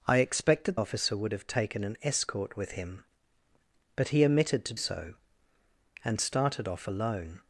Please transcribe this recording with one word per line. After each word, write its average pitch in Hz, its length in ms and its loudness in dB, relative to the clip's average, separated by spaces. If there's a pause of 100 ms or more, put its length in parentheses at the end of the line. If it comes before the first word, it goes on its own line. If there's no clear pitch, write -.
I 127 100 6
expected 156 600 2
officer 107 420 -2
would 104 160 -2
have 101 140 -6
taken 110 380 -2
an 104 180 -4
escort - 540 -4
with 101 160 -6
him, 92 320 -10 (920)
but 131 120 0
he 147 160 6
omitted 147 420 4
to - 80 -6
so, 85 380 -6 (920)
and 110 160 0
started 131 480 0
off 90 200 -6
alone. 98 520 -4 (120)